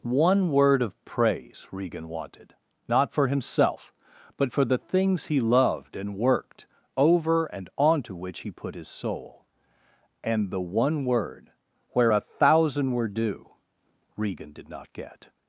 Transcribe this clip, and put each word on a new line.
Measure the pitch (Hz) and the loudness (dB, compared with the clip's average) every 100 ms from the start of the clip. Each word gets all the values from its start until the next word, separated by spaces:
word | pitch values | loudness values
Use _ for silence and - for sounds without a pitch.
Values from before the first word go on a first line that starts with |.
One | 120 127 165 196 180 | -2 2 2 2 2
word | 139 139 135 | 4 4 4
of | 120 _ | 0 _
praise | - - 147 82 120 - - | -10 2 2 2 -8 -20 -12
Regan | 95 95 85 80 | -8 -8 -8 -8
wanted, | 80 73 - - _ _ _ - | -8 -10 -16 -20 _ _ _ -2
not | 120 135 | 0 0
for | - 135 | 0 0
himself, | 139 - - 113 - - _ _ - - | 0 -2 2 2 2 -18 _ _ -20 -20
but | _ 135 | _ -2
for | - | 0
the | 131 123 | 0 0
things | _ 185 190 180 | _ 0 2 0
he | - 147 | 0 0
loved | 113 123 120 78 - 98 | 4 4 4 0 -8 -10
and | 101 | -8
worked | 98 123 113 - - - _ _ | 0 2 0 -2 -20 -20 _ _
over | - 151 175 160 165 160 | 0 2 2 2 -2 -2
and | 98 92 - | -8 -10 0
onto | 147 160 - | 2 2 -4
which | 90 90 87 | -8 -8 -8
he | 107 | -12
put | - 98 | -10 -10
his | 85 82 | -10 -14
soul. | - 113 85 62 - _ _ _ _ _ _ _ _ | -8 -6 -6 -10 -20 _ _ _ _ _ _ _ _
And | 113 110 98 | -4 -2 -2
the | 95 | -4
one | 90 101 135 160 | -2 -2 0 -2
word, | 127 123 78 - - _ _ _ _ | 0 0 -2 -10 -20 _ _ _ _
where | 123 117 | 0 2
a | 107 | 2
thousand | _ _ 143 160 160 135 135 | _ _ 4 4 2 0 -2
were | 123 113 | -2 -2
due, | 101 113 90 - _ _ _ _ _ _ - | -2 -2 -4 -12 _ _ _ _ _ _ -6
Regan | 107 78 76 | -4 -4 -12
did | 73 76 | -14 -14
not | 76 67 | -14 -14
get. | - - - - _ | -14 -14 -16 -20 _